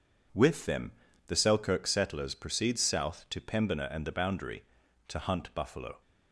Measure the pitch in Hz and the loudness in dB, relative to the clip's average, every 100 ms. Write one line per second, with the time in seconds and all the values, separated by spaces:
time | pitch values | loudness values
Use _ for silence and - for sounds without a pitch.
0 | _ _ _ 92 143 - - 69 57 - | _ _ _ 6 6 6 -2 -2 -4 -12
1 | _ _ - 87 110 107 - 92 - 101 | _ _ -4 2 4 4 4 0 2 0
2 | 95 76 67 - 85 - 117 120 - 87 | 0 -2 -6 -6 -6 0 0 2 0 0
3 | 73 - - - - 110 107 78 69 78 | -2 -4 -10 -10 -4 0 2 0 -2 -4
4 | 76 87 92 92 65 53 _ _ _ _ | -4 -2 -2 -2 -6 -10 _ _ _ _
5 | - 78 - 90 - - 73 - 62 - | -10 -6 -2 -4 -4 -8 -8 -8 -12 -12
6 | _ _ _ | _ _ _